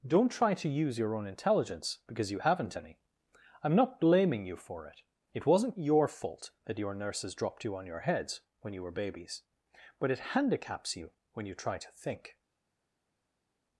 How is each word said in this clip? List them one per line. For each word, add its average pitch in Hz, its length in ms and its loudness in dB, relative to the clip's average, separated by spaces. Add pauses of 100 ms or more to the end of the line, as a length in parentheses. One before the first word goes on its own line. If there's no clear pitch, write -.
Don't 185 240 6
try 220 260 2
to - 140 -2
use 143 280 0
your 110 180 0
own 104 120 -4
intelligence, 104 800 0
because 110 240 -4
you 101 80 -2
haven't 147 400 0
any. 120 220 -12 (640)
I'm 151 120 2
not 247 240 4
blaming 165 460 4
you 90 120 -6
for 82 300 -12
it. - 140 -20 (320)
It 127 140 -4
wasn't 202 320 4
your 151 280 6
fault - 440 -8 (160)
that 104 120 -4
your 101 160 -4
nurses 101 400 -6
dropped - 300 -6
you 101 100 -2
on 95 120 -8
your 82 140 -8
heads 139 420 -2 (180)
when 104 140 -8
you 92 80 -6
were 87 80 -8
babies. 87 520 -8 (560)
But 131 120 0
it 127 80 0
handicaps - 800 0
you 82 140 -12 (220)
when 107 140 -6
you 92 80 -8
try 101 240 -4
to - 120 -14
think." - 460 -10 (1400)